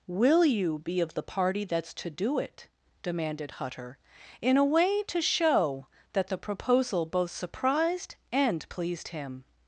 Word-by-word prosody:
"Will 255 - +5
you 195 - +2
be 170 +4 -3
of 170 -2 -1
the - - -3
party 190 +2 -1
that's 165 -4 -3
to 170 - -6
do 195 - -1
it?" - - -8 0.4
demanded 155 -4 -4
Hutter, 125 +1 -9 0.4
in 255 +4 +4
a 280 - +6
way 355 +8 +4
to 345 - 0
show 155 - +3 0.3
that 190 -1 0
the 190 - -2
proposal 210 -2 +1
both 180 +1 -1
surprised 300 - -1 0.2
and 255 - +1
pleased 175 -1 -5
him. 140 -5 -8
185 Hz, 155 wpm, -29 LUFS, 165-260 Hz, 0.4 s, a